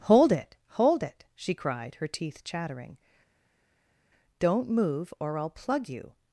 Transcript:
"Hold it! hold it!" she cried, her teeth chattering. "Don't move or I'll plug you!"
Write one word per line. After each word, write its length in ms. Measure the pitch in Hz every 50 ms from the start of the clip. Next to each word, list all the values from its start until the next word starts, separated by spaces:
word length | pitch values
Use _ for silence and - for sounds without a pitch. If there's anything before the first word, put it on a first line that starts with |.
| -
"Hold 260 | - 208 247 311 294
it! 240 | 190 135 - _ - _ _
hold 380 | _ - - 226 285 339 285 -
it!" 220 | - - _ - _ _
she 180 | - - - 180
cried, 400 | - - 147 127 120 117 123 - -
her 60 | 156
teeth 360 | 151 - - 165 156 - - -
chattering. 540 | - - 170 170 156 135 127 120 - - _ _ _ _ _ _ _ _ _ _ _ _ _ _ _ _ _ _ _ _ _ _ _ _ _ _ _ _ _
"Don't 320 | 180 170 185 240 - -
move 420 | 226 226 214 165 139 143 175 - - _
or 180 | 151 151 151
I'll 140 | 156 151 160
plug 360 | _ - - - 262 294 240
you!" 280 | - 127 110 - - _ _ _ _